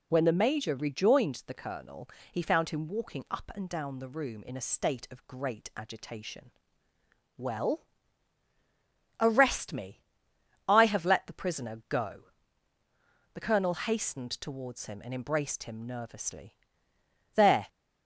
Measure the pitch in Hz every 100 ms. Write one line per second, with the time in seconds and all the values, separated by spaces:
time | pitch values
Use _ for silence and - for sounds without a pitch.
0 | _ 165 165 175 233 302 180 131 147 135
1 | 196 277 180 123 - - 113 87 65 69
2 | - - - 175 - 165 165 156 156 208
3 | 226 139 - - - - 185 170 139 131
4 | 131 147 139 107 113 127 - - 175 127
5 | - 127 - 127 135 110 - - 110 110
6 | - 113 107 - - _ _ _ _ _
7 | _ _ _ - 123 110 151 311 _ _
8 | _ _ _ _ _ _ _ _ _ _
9 | _ - 226 220 262 - - 139 95 -
10 | _ _ _ _ _ _ - 214 226 202
11 | 170 185 - - 185 156 117 113 _ 131
12 | 104 78 - _ _ _ _ _ _ _
13 | _ _ _ - - 208 185 175 - 226
14 | - - 123 - - 135 127 120 - 101
15 | 117 127 123 151 143 - - 110 117 123
16 | 117 104 - 76 92 _ _ _ _ _
17 | _ _ _ - 202 123 98 _ _ _